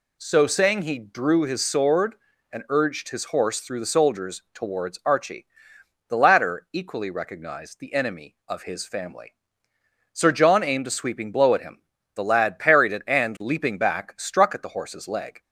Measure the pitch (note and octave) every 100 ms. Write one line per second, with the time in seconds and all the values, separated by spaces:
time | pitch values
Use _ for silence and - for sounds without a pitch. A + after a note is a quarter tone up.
0 | _ _ - D#3+ D3 - F#3+ G#3+ D#3+ C3+
1 | G#2 B2 C3+ E3 C#3+ B2+ - D3 C#3 D#3+
2 | G#3+ _ _ _ _ A#2 - C#3+ D3+ -
3 | - A#2+ - D3 A2 - - B2 A2 D#3+
4 | D3+ G2 F#2 F2+ _ - A2 F#2 F2+ -
5 | C#3+ C#3 - C#2 _ _ - - _ _
6 | _ A#2 D3 F#3 G2 F2 _ F3+ F#3 B2
7 | G2+ F2+ E2 F2+ D#2+ D2 D#2 - C3 C#3
8 | B2+ F2 C#2+ _ _ F#2 - F2+ - G2+
9 | F2+ B1 A1+ _ _ _ _ _ _ _
10 | _ - E3 C#3+ D#3 G3 D#3 C3+ B2+ -
11 | C3 A2+ G#2+ A#2 C3+ G#2+ - - _ _
12 | _ - G2+ A#2 A2 F2 D3+ D3+ A#2 G#2
13 | - C3+ A2+ G#2+ G#2+ D#3 C3+ G2 G#2+ E2+
14 | - - - - G3 - - G2+ - -
15 | - G#2 B2 - _